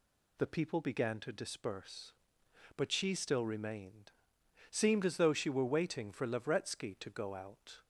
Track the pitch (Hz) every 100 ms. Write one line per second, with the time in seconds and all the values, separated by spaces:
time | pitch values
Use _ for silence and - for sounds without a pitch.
0 | _ _ _ - 127 - 151 127 143 120
1 | 113 110 127 107 117 - 123 95 - -
2 | - _ _ _ _ - - - 139 -
3 | 190 185 - 131 113 107 107 107 95 107
4 | 104 _ _ _ _ _ - - 214 214
5 | 185 - 165 147 160 131 127 151 175 -
6 | 104 - 123 120 123 170 - - 113 95
7 | - 104 101 95 95 - - -